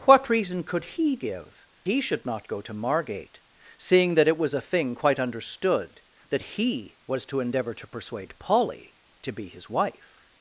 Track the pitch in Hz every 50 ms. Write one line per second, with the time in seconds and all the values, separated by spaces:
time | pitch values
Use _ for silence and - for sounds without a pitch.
0 | - - 269 262 269 - 226 226 202 175 180 180 165 - - 170 - - - -
1 | 320 302 269 220 139 110 95 90 78 - - - - _ _ _ _ 180 226 220
2 | 147 - - - - 131 113 107 - - 110 101 101 - 110 107 110 123 147 165
3 | 151 - 104 92 78 - - - _ _ _ _ - - - - - - 180 185
4 | 180 175 175 156 151 156 165 156 165 135 139 131 - - - 175 147 127 120 -
5 | - 147 135 139 127 123 110 113 - - - - - 190 165 113 90 80 - -
6 | _ _ _ _ - _ - 135 - - - - 220 254 214 123 101 87 - _
7 | _ - 131 131 - - 139 135 123 120 120 131 120 117 110 - - - - 117
8 | - - 120 104 92 - - _ - - 196 240 233 - - - - - _ _
9 | _ _ _ _ - 135 104 - 104 87 - 92 - - 110 143 202 180 - -
10 | - - - - - _ _ _